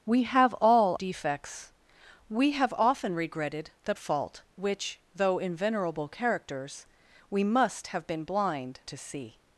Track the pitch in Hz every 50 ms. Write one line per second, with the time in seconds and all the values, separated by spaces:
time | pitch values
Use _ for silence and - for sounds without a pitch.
0 | _ 214 226 254 240 220 233 269 254 247 - - - 220 240 233 214 185 165 -
1 | 190 185 180 - - 151 143 139 - - - - - - _ _ _ _ _ _
2 | - - - _ _ _ 214 226 269 294 285 269 269 226 - - 220 240 277 -
3 | - 208 175 165 165 156 - 165 151 147 151 151 151 - _ _ _ - 202 -
4 | - - 156 143 123 - - - _ _ _ - 185 202 202 196 - - - _
5 | _ _ _ 175 196 190 185 170 185 185 175 160 190 214 226 208 185 170 160 156
6 | 151 143 - - 233 240 208 - _ - 143 135 135 143 - - - _ _ _
7 | _ _ _ - _ _ 196 196 202 202 220 262 254 196 - - - - - 180
8 | 160 - 165 160 156 147 185 208 202 185 156 139 127 127 131 - _ - 151 135
9 | - - - 143 127 110 - _ _ _ _